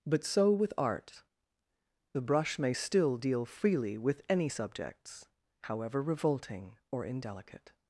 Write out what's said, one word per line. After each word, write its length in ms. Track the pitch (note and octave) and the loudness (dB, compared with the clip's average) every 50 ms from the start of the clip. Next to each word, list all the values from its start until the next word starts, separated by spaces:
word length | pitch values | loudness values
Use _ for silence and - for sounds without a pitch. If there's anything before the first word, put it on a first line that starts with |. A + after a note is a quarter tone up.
| _ | _
But 180 | C#3+ D#3 D3+ - | 2 0 0 0
so 280 | - - G3+ G3 G#3 | 2 4 6 6 6
with 220 | G#3 G3 G#3+ G3+ - | 6 4 2 0 0
Art. 440 | - C#3 A#2 G2 - _ - - - _ _ _ _ _ _ _ _ _ _ _ _ _ _ _ _ _ _ - | 0 0 0 0 -2 _ -14 -20 -20 _ _ _ _ _ _ _ _ _ _ _ _ _ _ _ _ _ _ -6
The 80 | C#3 | -4
brush 360 | B2 A#2 C#3+ D3+ D#3 - - | 0 2 2 2 2 0 -2
may 160 | - C#3+ B2+ | 0 0 0
still 460 | B2+ - - - - G3 E3+ C#3+ B2+ | 0 -2 -4 2 2 4 4 4 0
deal 300 | A#2 A#2+ C3+ B2+ A#2+ A#2+ | 0 0 0 0 0 -2
freely 520 | - - - - G#3+ F#3+ C#3+ A#2 G2+ G#2 | -6 -4 0 2 2 2 2 0 -2 -4
with 240 | A2 A2+ C3+ C#3+ - - - | 0 0 0 0 -2 -2 0
any 180 | G3 F3+ E3 | 0 2 2
subjects, 800 | C#3+ - - A2 G2 - - E2 B1 - _ _ - - - - _ _ _ _ _ _ _ - | 0 -2 -4 -6 -6 -6 -8 -8 -8 -10 _ _ -18 -18 -18 -20 _ _ _ _ _ _ _ -8
however 380 | - A2 A2 A2+ A2+ B2 C#3 | -6 -4 -4 -4 -2 -2 -2
revolting 760 | C#3 D#3+ D#3+ D3+ - D#3 C#3+ C3+ - - A#2 A2 G2 F#2 A2 _ _ _ | 0 0 -2 2 2 2 2 2 -4 -8 -10 -10 -10 -14 -18 _ _ _
or 140 | - B2 G2 | -6 -6 -4
indelicate. 680 | F#2+ B2+ C3 B2 A2+ G2+ F#2+ - - - - _ - _ _ _ | -4 -6 -6 -6 -8 -10 -10 -14 -16 -20 -20 _ -20 _ _ _